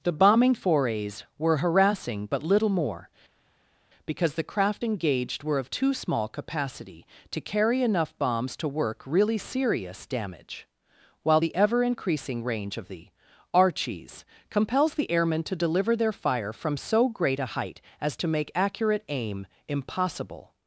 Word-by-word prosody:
The 175 - +2
bombing 220 +9 +7
forays 120 - 0
were 160 +1 +3
harassing 175 - +2
but 105 - -2
little 205 +6 +3
more, 150 - -2 1.0
because 155 -1 0
the 160 - -4
craft 205 +2 0
engaged 155 - -1
were 150 -2 +1
of 130 - -7
too 270 +1 +1
small 110 - -2
capacity 135 - -7 0.2
to - - -4
carry 220 +5 +1
enough 185 -11 +1
bombs 120 0 -1
to 155 - -2
work 135 -5 -3
really 210 +9 +3
serious 200 - -2
damage, 100 - -7 0.6
while 155 0 +5
the 165 +1 +1
ever 210 +6 +4
increasing 155 - -2
range 110 -4 -3
of 110 -6 -9
the 90 -4 -13 0.4
"Archies" 185 0 +1 0.2
compels 260 +9 +2
the 295 - -1
airmen 165 -1 +2
to 190 - -4
deliver 180 +7 +2
their 225 -1 +1
fire 120 - -2
from 145 +6 -3
so 225 - +3
great 170 - 0
a 130 -5 -4
height - - -5 0.2
as 150 -4 -1
to 170 - -2
make 150 -2 -1
accurate 210 +3 +1
aim 110 -8 -4 0.2
impossible. 150 +5 -4
160 Hz, 150 wpm, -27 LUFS, 130-210 Hz, 1.0 s, bombing